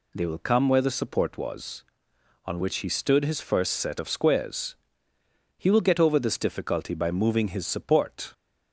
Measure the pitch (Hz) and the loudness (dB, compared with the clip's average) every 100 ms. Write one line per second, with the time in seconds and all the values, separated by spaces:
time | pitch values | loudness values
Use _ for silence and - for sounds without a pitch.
0 | _ - 85 82 - 120 135 131 131 - | _ -6 -4 -4 0 2 4 2 2 -4
1 | 123 - 82 - 64 50 - - _ _ | -4 -2 -2 -2 -8 -8 -12 -14 _ _
2 | _ _ _ _ - 87 92 - 92 - | _ _ _ _ -8 -4 -4 -4 -6 -4
3 | - 139 147 156 - 98 92 - 78 76 | 2 2 2 -6 -2 0 0 -4 -4 -6
4 | 82 - 160 120 55 - - - _ _ | -6 0 2 2 -2 -8 -10 -14 _ _
5 | _ _ _ _ _ _ 185 214 185 170 | _ _ _ _ _ _ 4 4 4 4
6 | 160 147 120 - 98 - - 85 - 82 | 4 4 0 0 -2 -2 -2 -2 -2 -2
7 | 85 90 113 113 107 92 - - - 156 | 0 2 2 2 0 -4 -6 -8 2 2
8 | - - - _ _ _ _ | 2 -10 -16 _ _ _ _